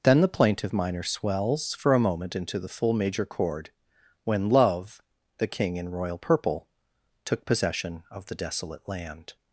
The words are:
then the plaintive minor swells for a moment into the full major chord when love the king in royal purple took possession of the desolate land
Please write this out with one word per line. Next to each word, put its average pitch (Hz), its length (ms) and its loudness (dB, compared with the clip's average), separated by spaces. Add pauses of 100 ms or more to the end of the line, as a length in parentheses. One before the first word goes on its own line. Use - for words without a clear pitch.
then 135 180 8
the 185 60 6
plaintive 107 460 2
minor 90 300 -2
swells 104 720 -2
for 143 180 2
a 127 60 4
moment 90 360 -2
into 92 240 -4
the 92 80 -8
full 113 260 -2
major 101 320 0
chord 80 440 -4 (540)
when 104 260 0
love 107 520 4 (360)
the 110 100 -2
king 90 300 -2
in 87 120 -6
royal 87 280 -6
purple 85 500 0 (560)
took - 220 -4
possession 85 640 -2
of 95 160 -14
the 87 80 -8
desolate 78 520 -10
land 82 460 -10 (200)